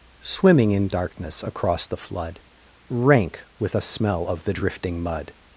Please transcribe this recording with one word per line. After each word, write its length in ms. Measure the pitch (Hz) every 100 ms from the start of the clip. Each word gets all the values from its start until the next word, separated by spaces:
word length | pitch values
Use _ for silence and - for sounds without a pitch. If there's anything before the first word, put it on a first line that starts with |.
| - -
Swimming 500 | - - 190 160 107
in 160 | 101 98
darkness 560 | 92 90 - 80 -
across 440 | 95 - 92 85 -
the 100 | 90
flood, 420 | - 92 82 82 - _ - _ -
Rank 560 | 123 127 139 85 - - _
with 160 | 101
a 80 | 104
smell 460 | - - 107 87 87
of 160 | 87
the 100 | -
drifting 520 | 90 95 - 92 85
mud. 300 | 85 80 76 - _